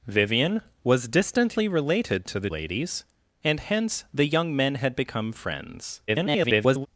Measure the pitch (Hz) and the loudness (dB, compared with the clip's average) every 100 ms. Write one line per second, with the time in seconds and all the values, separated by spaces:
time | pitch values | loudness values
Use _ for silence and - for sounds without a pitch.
0 | - 104 104 117 160 214 - _ 120 127 | 0 2 4 2 2 -2 -6 _ 2 2
1 | 120 156 - 247 233 - 214 165 143 190 | 4 0 2 0 0 0 0 0 0 0
2 | - 95 - 101 98 80 80 95 170 - | 0 -4 -2 -6 -4 -4 -4 -4 -4 -8
3 | - _ _ _ 156 151 - 214 220 - | -12 _ _ _ -2 -2 -2 -2 -2 -6
4 | - 139 147 160 170 139 135 135 131 127 | -6 0 2 2 0 0 0 0 -2 -2
5 | 131 113 110 110 - 73 - - - - | -4 -4 -4 -6 -8 -8 -10 -14 -14 -12
6 | - 110 180 147 123 107 120 135 135 | -2 0 0 0 4 4 4 2 -2